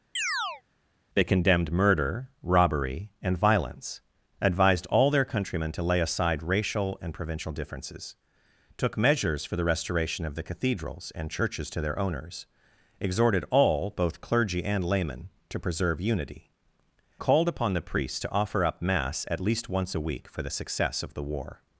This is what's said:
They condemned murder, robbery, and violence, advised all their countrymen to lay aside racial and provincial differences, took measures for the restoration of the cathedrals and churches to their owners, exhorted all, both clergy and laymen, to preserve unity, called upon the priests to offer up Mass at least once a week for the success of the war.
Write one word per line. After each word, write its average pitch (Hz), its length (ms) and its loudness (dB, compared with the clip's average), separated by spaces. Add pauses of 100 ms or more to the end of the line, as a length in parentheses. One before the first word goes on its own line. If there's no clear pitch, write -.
(1120)
They 95 100 4
condemned 87 480 4
murder, 92 560 2 (140)
robbery, 80 680 2 (100)
and 92 160 0
violence, 98 640 0 (400)
advised 92 460 4
all 131 240 4
their 139 160 2
countrymen 85 460 -2
to 87 100 -4
lay 87 180 4
aside 82 420 0
racial 98 600 0
and 85 100 -4
provincial 80 400 -6
differences, - 640 -8 (640)
took 123 180 -2
measures 107 480 2
for - 120 -4
the 85 80 0
restoration 82 600 0
of 76 100 -4
the 82 80 -4
cathedrals 82 720 -4
and 80 160 -4
churches - 400 -4
to 80 120 -4
their 76 160 -2
owners, 85 480 -6 (540)
exhorted 101 500 2
all, 87 400 4
both 87 320 -2
clergy 92 420 0
and 98 200 0
laymen, 87 440 -2 (220)
to - 100 -6
preserve 85 400 0
unity, 85 500 -2 (680)
called 156 300 4
upon 117 260 0
the 87 80 2
priests - 380 -2
to - 100 -4
offer 101 340 0
up 80 160 0
Mass 85 480 0
at 85 120 -2
least 110 280 0
once 92 260 -2
a 82 60 0
week 76 280 -4
for - 160 -6
the 71 60 -4
success - 520 -4
of - 120 -10
the 76 80 -6
war. 71 400 -6 (180)